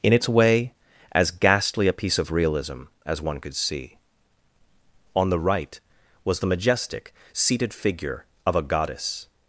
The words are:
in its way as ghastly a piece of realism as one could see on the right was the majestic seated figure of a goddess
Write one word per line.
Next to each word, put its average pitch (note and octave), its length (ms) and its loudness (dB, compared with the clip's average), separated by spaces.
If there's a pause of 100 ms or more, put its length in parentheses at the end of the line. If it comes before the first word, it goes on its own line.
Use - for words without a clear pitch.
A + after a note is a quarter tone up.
in A2 100 6
its A#2+ 140 2
way A2+ 460 4 (380)
as F2+ 200 2
ghastly G2 560 2
a F#2 60 2
piece - 260 -4
of D#2+ 140 -4
realism D2+ 520 -2 (220)
as D2+ 140 -4
one D2+ 200 -6
could C#2+ 160 -12
see - 420 -6 (1160)
on F#2+ 160 2
the F2 100 2
right E2+ 400 -2 (440)
was F#2 160 -2
the G2 60 -2
majestic F#2+ 680 -2 (200)
seated A#2+ 400 -2
figure D#2+ 520 -4 (200)
of F2 100 2
a E2 60 2
goddess D2 680 -4 (220)